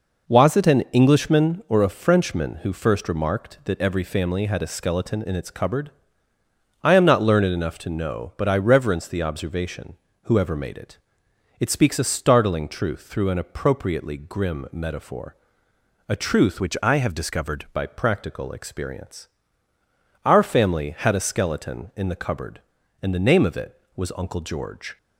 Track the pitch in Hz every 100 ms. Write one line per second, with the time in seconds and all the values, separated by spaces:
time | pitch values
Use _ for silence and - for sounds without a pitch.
0 | _ _ _ 117 147 202 175 135 - 123
1 | 131 147 - 156 156 175 - 107 98 -
2 | - 180 - - 67 65 101 92 113 98
3 | - 82 78 101 - - - 95 95 92
4 | 87 101 87 92 104 98 78 - 90 85
5 | - 107 104 92 - - 92 127 147 _
6 | _ _ _ _ _ _ _ _ 147 190
7 | 175 110 110 107 95 87 82 - - 80
8 | 80 57 60 - 98 98 98 135 120 85
9 | - 87 80 78 82 87 90 - - -
10 | _ _ - 110 85 76 65 - - -
11 | _ _ _ _ _ _ 127 - 143 -
12 | 127 - - 123 107 82 76 - 90 -
13 | - 110 98 90 - - 143 131 98 76
14 | 64 73 76 101 95 76 65 82 80 73
15 | - 64 - _ _ _ _ _ _ _
16 | - 104 - 226 135 - 95 - 113 143
17 | 123 80 80 85 76 76 - 73 73 -
18 | 117 101 78 - 67 - - - 67 65
19 | - - - _ _ _ _ _ _ _
20 | _ _ - 185 - 131 101 82 73 73
21 | 117 98 - - 92 73 - 60 - -
22 | 95 87 - 73 60 - _ _ _ _
23 | 98 90 101 185 101 67 - _ _ -
24 | 90 - 90 90 82 78 53 50 - -
25 | _